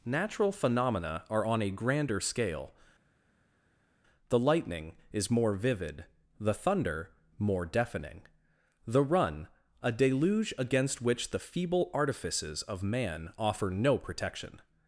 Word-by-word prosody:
Natural 200 Hz, -, +1 dB
phenomena 120 Hz, -, 0 dB
are 110 Hz, 0 st, +1 dB
on 115 Hz, 0 st, +2 dB
a 100 Hz, -, 0 dB
grander 115 Hz, +2 st, 0 dB
scale; -, -, -2 dB, 1.6 s
the 120 Hz, -, +5 dB
lightning 120 Hz, -, +1 dB
is 105 Hz, -1 st, -1 dB
more 115 Hz, -3 st, +4 dB
vivid, 95 Hz, -, -2 dB, 0.3 s
the -, -, +1 dB
thunder -, -, -1 dB, 0.2 s
more 100 Hz, -4 st, 0 dB
deafening, 120 Hz, -3 st, -3 dB, 0.6 s
the 135 Hz, +5 st, +5 dB
run 135 Hz, -, +1 dB, 0.3 s
a 125 Hz, -, +1 dB
deluge 150 Hz, -, +3 dB
against 135 Hz, +1 st, +1 dB
which 120 Hz, 0 st, +1 dB
the -, -, -2 dB
feeble 180 Hz, 0 st, -1 dB
artifices 110 Hz, -, -1 dB
of 100 Hz, -3 st, -8 dB
man 100 Hz, -7 st, -3 dB
offer 105 Hz, -2 st, 0 dB
no 95 Hz, +4 st, +4 dB
protection. -, -, -7 dB
120 Hz, 120 wpm, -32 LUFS, 95-135 Hz, 1.6 s, the